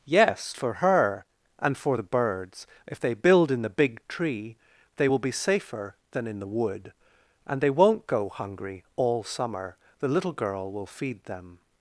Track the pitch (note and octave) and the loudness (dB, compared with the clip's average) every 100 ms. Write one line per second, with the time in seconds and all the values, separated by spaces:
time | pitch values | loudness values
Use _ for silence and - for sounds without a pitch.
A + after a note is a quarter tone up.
0 | - F3 A3+ - - - B2+ G#2+ F#3 F#3 | 4 4 4 2 -10 -6 -6 0 4 6
1 | G#2 G2 - _ _ _ C#3+ C3+ C#3+ B2 | 4 0 -12 _ _ _ -2 0 -2 -2
2 | G2+ B2+ A#2 F#2+ F#2 - - - - D3 | 0 0 0 -2 -8 -16 -20 -20 -16 -6
3 | C3 A2 F3 F#3 D#3 B2+ G#2+ - C#3+ A#2 | -4 2 6 6 6 2 -2 2 0 0
4 | - - E3 A2+ A2 A2 _ _ _ - | -14 -6 -4 -4 -10 -16 _ _ _ 0
5 | C#3 C3+ C3 - - G3 - A2 G2+ _ | 2 2 0 -2 0 0 -2 -10 -10 _
6 | _ C3 A2+ G#2 G2 A2 A2 G2 G2 _ | _ -6 -6 -6 -4 -2 -2 -4 -12 _
7 | _ _ _ _ - C3+ C#3+ C#3 G3+ A3 | _ _ _ _ -6 0 0 6 6 4
8 | - A#2 G2+ - G2+ F#2+ G2 F#2+ _ - | -2 -2 -2 -6 -10 -8 -10 -12 _ -2
9 | B2 A#2+ G#2 - B2 F#2+ F#2+ - _ _ | 0 0 -4 -6 -6 -6 -10 -14 _ _
10 | C#3 D#3 F3+ D3 G#2 G2 F#2+ G2+ F#2+ - | -2 0 -2 -4 -4 -4 -6 -8 -10 -8
11 | C#3 G#2+ - F#2 F2+ F2 _ _ | -8 -8 -12 -12 -14 -20 _ _